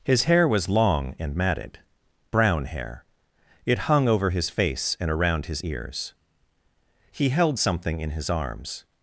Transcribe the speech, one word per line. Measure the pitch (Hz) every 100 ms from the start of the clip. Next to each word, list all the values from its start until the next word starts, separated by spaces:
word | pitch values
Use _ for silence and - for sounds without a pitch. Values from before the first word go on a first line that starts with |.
His | - 127
hair | - 170 165
was | 104 90
long | 104 110 76 65 64
and | 80
matted. | 76 92 82 - - _ _ _ _ _
Brown | 113 110 82
hair. | 69 73 57 58 _ _ _ _ _ _
It | - 123 -
hung | 147 127
over | 107 95
his | 90 80
face | - 90 65 - -
and | 85
around | 78 87 80 76
his | 76
ears. | 85 65 58 - - _ _ _ _ _ _ _ _ _ _
He | - 139
held | 143 165 123
something | - 90 85 80
in | 78
his | 78 -
arms. | 85 67 55 65 - _ _